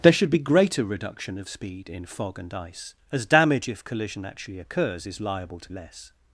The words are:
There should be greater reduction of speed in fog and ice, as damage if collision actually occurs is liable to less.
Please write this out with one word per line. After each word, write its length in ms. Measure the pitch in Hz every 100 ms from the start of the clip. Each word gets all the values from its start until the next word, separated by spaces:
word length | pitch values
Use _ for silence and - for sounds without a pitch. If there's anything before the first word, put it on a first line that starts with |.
There 100 | 170
should 200 | 165 180
be 80 | 156
greater 440 | 139 165 190 -
reduction 540 | 104 101 101 - - 95
of 100 | 95
speed 400 | - 101 92 95
in 200 | 87 87
fog 320 | - 101 -
and 120 | 87
ice, 440 | 98 85 - - _ _
as 160 | 139 110
damage 420 | 156 160 135 127
if 140 | 107
collision 420 | - 110 107 104
actually 320 | 98 - - 95
occurs 480 | 87 - 143 87
is 160 | 101 90
liable 380 | 104 98 87 87
to 100 | -
less. 400 | 92 82 - - _ _